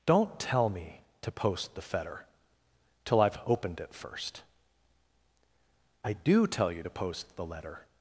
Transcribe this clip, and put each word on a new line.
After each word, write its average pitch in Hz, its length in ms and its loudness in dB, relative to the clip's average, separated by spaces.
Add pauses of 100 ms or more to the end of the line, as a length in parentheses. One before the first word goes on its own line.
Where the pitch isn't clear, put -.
Don't 196 340 4
tell 120 300 2
me 87 340 -10 (180)
to - 100 -6
post - 440 -2
the 92 60 -10
fetter, 82 440 -6 (800)
till 113 160 6
I've 104 240 4
opened 98 360 0
it 78 120 -12
first." - 500 -12 (1600)
"I 107 100 -2
do 190 340 4
tell 95 240 2
you 85 120 -8
to 82 80 -8
post - 460 -6
the 90 100 -6
letter." 80 420 -12 (140)